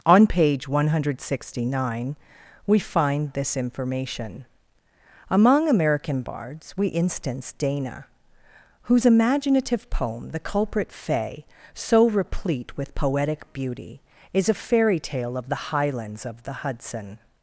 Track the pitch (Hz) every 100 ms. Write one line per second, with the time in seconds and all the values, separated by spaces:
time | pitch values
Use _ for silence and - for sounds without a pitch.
0 | - 190 214 180 151 139 135 143 151 156
1 | 147 131 - 139 - - 120 135 131 113
2 | 123 147 _ - - - - 208 - 175
3 | 147 143 147 139 135 131 127 - 127 131
4 | 131 - 110 101 131 _ _ _ _ _
5 | _ - - 190 226 285 320 220 156 147
6 | - 131 120 - 113 156 - - 202 170
7 | 175 - 135 127 - - 139 143 131 -
8 | - _ _ _ _ - _ _ - 247
9 | 240 226 226 285 277 269 262 240 - -
10 | 120 117 123 160 - 202 208 214 185 -
11 | - 131 110 147 - - - - - 226
12 | 233 208 180 - - 131 - - 139 -
13 | 139 139 143 156 - 135 131 117 92 123
14 | _ _ - 196 185 202 - 226 220 165
15 | - 131 120 127 127 139 - 151 147 127
16 | 107 107 123 113 - 135 143 117 - 117
17 | 101 104 _ _